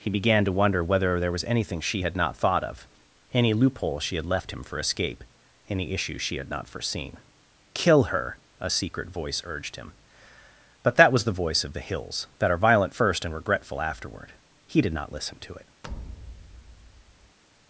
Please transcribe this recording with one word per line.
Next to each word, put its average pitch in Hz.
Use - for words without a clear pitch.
He -
began 104
to 98
wonder 95
whether 92
there 87
was 87
anything 107
she 92
had 87
not 87
thought 92
of -
any 120
loophole 107
she -
had 80
left 90
him 62
for -
escape 76
any 92
issue -
she -
had 67
not -
foreseen. -
"Kill 151
her!" 71
a 92
secret -
voice 78
urged 76
him. -
But 123
that 123
was 123
the 92
voice 80
of 73
the 82
"Hills," -
that 95
are 87
violent 104
first 101
and 82
regretful 78
afterward. 78
He 160
did 95
not 76
listen -
to -
it. -